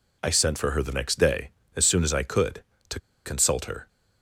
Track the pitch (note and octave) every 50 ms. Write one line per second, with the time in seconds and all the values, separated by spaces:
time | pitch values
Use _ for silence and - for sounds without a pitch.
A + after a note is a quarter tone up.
0 | _ _ _ _ - E2+ - - - D#2+ D2+ - - C#2 C#2 D2+ C2+ C2+ C2+ C2+
1 | C2 - - - - C2+ B1 - - - _ _ _ _ _ - - - - F2+
2 | E2 C#2+ D2 C#2 C2 - - G#2 E2 - - - _ _ _ _ _ _ - -
3 | _ _ _ _ _ - - C#2 - - C#2+ B1 - - - - - _ _ _
4 | _ _ _ _